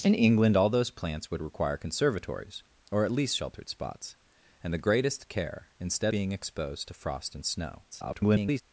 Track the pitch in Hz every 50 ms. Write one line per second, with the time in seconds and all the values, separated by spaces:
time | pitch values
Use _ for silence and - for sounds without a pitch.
0 | - - 104 - 117 113 117 107 110 110 101 95 95 107 113 123 123 - _ -
1 | - 82 78 78 - - 85 78 78 76 - - 80 71 73 - - 82 - -
2 | 143 147 113 87 - - 67 50 - - - - _ _ _ _ _ _ 101 104
3 | 107 95 120 135 143 120 - - 73 64 - - - - - _ - 50 50 -
4 | - - - _ _ _ _ _ _ _ _ _ - 85 85 82 - 104 107 123
5 | 131 139 - - - _ - 104 85 76 - - - _ _ _ 92 90 - -
6 | - 107 110 101 98 95 98 95 - - _ - 78 71 71 - - - - -
7 | - 80 71 65 - - - 73 - - - - 82 73 50 - _ _ - -
8 | - - - - 101 104 104 104 104 101 147 127 _ _